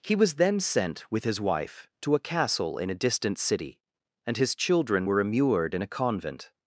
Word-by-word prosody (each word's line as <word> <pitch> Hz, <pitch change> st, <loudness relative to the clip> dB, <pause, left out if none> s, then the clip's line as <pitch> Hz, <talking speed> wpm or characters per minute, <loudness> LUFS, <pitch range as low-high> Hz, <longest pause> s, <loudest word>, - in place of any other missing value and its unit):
He 215 Hz, -, +1 dB
was 210 Hz, -7 st, +4 dB
then 190 Hz, +5 st, +3 dB
sent, 95 Hz, -, -1 dB
with 110 Hz, +1 st, -2 dB
his 110 Hz, -4 st, -1 dB
wife, 100 Hz, -2 st, -3 dB
to 145 Hz, -, +2 dB
a -, -, +1 dB
castle 160 Hz, -, -1 dB
in 90 Hz, -, -4 dB
a 95 Hz, -, -3 dB
distant 110 Hz, -2 st, 0 dB
city, -, -, -2 dB, 0.5 s
and 120 Hz, 0 st, -3 dB
his 130 Hz, -2 st, +2 dB
children 120 Hz, -, +2 dB
were 100 Hz, +1 st, +2 dB
immured 105 Hz, -, +1 dB
in 90 Hz, -, -2 dB
a 100 Hz, -, -5 dB
convent. 120 Hz, -7 st, -4 dB
115 Hz, 200 wpm, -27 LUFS, 100-150 Hz, 0.5 s, was